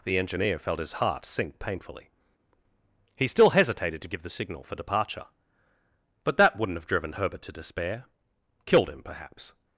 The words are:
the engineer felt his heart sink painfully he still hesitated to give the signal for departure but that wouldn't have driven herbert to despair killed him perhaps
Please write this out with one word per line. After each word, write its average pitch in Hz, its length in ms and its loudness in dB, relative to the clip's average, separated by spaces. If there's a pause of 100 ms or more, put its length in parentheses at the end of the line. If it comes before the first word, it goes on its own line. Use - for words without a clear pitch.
the 95 140 0
engineer 92 420 0
felt 82 200 -4
his 80 140 -6
heart 92 320 -2
sink - 340 -6
painfully - 500 -10 (1040)
he 131 120 0
still 220 240 8
hesitated 98 500 2
to 90 60 -14
give 87 160 -8
the 87 60 -10
signal - 340 -8
for - 120 -10
departure 98 500 -2 (1000)
but 160 140 0
that 196 200 6
wouldn't 98 200 0
have 82 100 -10
driven 80 260 0
herbert 90 300 -4
to - 100 -12
despair 92 520 -6 (640)
killed 98 220 6
him 71 120 -16
perhaps - 520 -16 (220)